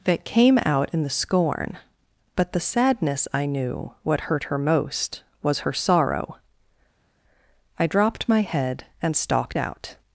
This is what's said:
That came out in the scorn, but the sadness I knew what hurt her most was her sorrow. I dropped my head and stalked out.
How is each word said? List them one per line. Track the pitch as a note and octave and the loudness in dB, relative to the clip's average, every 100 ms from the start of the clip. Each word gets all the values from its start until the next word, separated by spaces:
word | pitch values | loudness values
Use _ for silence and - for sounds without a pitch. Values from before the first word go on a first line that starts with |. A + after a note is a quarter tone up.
That | - F3 | 0 -2
came | - A#3 B3+ C4 | 0 4 6 6
out | D#3+ C#3 - | 2 0 0
in | E3 | 0
the | C#3+ | -2
scorn, | - - F#3 D#3+ - - - _ _ _ _ _ | -4 0 2 2 -2 -6 -10 _ _ _ _ _
but | - F3+ | -4 -2
the | F3 | -2
sadness | - A#3+ C4 B3 D3+ C#3 - | -2 0 2 2 -2 -2 -4
I | C#3 | -2
knew | C#3+ C#3 B2+ - - _ | -2 -2 -4 -4 -10 _
what | D#3+ D3+ | -2 -2
hurt | - D3+ | 0 -4
her | - C#3+ | -2 -2
most | C#3+ D#3 C3+ - - - _ _ | 2 2 0 -6 -8 -10 _ _
was | D3 C#3+ | -2 -2
her | C#3 | -2
sorrow. | C3 - F3 C#3+ C#2+ - - _ _ _ _ _ _ _ _ _ _ _ _ _ - | -2 2 4 2 -2 -6 -12 _ _ _ _ _ _ _ _ _ _ _ _ _ -2
I | E3 | 0
dropped | G3 G#3+ - - | 2 2 0 2
my | A3 | 2
head | G3+ D3+ C3 C3 - _ | 2 -2 -2 -4 -12 _
and | E3 D#3 | -2 -2
stalked | - B2+ B2 - | 0 0 0 -4
out. | B2 - - - _ | -6 -8 -18 -18 _